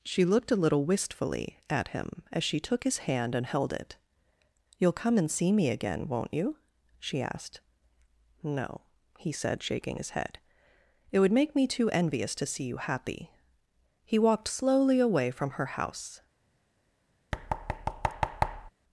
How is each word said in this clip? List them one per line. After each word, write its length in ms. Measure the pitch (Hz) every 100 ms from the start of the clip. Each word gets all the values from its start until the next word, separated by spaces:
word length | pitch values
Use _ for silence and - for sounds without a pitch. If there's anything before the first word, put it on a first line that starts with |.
She 220 | - -
looked 260 | 175 220 -
a 40 |
little 300 | 208 160 147
wistfully 720 | 143 196 - - 127 62 - - -
at 200 | 139 -
him 340 | - 50 - -
as 120 | 170
she 160 | - 151
took 240 | - 240
his 160 | 262 -
hand 360 | - 131 120
and 100 | 120
held 260 | 127 147 131
it. 260 | - - - _ _ _ _ _ _ _ _
"You'll 120 | 180
come 260 | - 233 233
and 120 | 156
see 220 | - 170
me 180 | 214 143
again, 380 | 110 104 80 -
won't 260 | 120 -
you?" 240 | 151 294 311 _ _ _ _
she 220 | - 147
asked. 400 | - - - - _ _ _ _ _ _ _ _
"No," 400 | 156 139 117 - _ _ _ _
he 120 | 160
said, 300 | 139 - 117
shaking 360 | - 123 -
his 160 | 123 -
head. 280 | - - - _ _ _ _ _ _ -
"It 80 | 196
would 140 | 190
make 220 | 233 294
me 120 | 277
too 240 | 262 - 226
envious 460 | 170 170 123 -
to 120 | - 147
see 180 | -
you 120 | 127 131
happy." 540 | - 131 - - - _ _ _ _ _ _ _
He 140 | _ 220
walked 300 | 226 214 -
slowly 500 | - 262 269 269 254
away 320 | 240 170 123
from 200 | 127 139
her 260 | 131 135 -
house. 440 | - - - - _ _ _ _ _ _ _ _ _ _ _ - - - - - - - - - - - - - - _ _